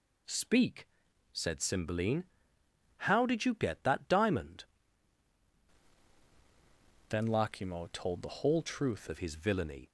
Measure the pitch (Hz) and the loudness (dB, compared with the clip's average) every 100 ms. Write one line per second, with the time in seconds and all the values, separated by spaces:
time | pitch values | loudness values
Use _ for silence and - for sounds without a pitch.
0 | _ _ - - - 240 147 - - _ | _ _ -8 -8 2 4 4 0 -20 _
1 | _ _ _ - 87 78 - 98 82 87 | _ _ _ -6 -4 -2 -2 -2 -2 0
2 | 92 156 180 _ _ _ _ _ _ _ | 0 0 -4 _ _ _ _ _ _ _
3 | 139 214 247 240 254 226 92 78 127 143 | 2 2 2 0 -2 0 -2 0 0 0
4 | - 185 220 131 78 87 - _ _ _ | 4 4 6 2 -2 -14 -20 _ _ _
5 | _ _ _ _ _ _ _ _ _ _ | _ _ _ _ _ _ _ _ _ _
6 | _ - - - - _ _ - - - | _ -20 -20 -20 -20 _ _ -20 -20 -20
7 | - 110 113 110 107 - 92 85 85 - | -4 -2 2 2 0 -2 -6 -6 -8 -4
8 | 92 90 - - 139 165 - - 139 101 | -4 -4 -6 0 2 2 0 -2 -2 -2
9 | - 82 87 78 104 95 80 69 - | -8 -6 -6 -2 0 0 -2 -8 -14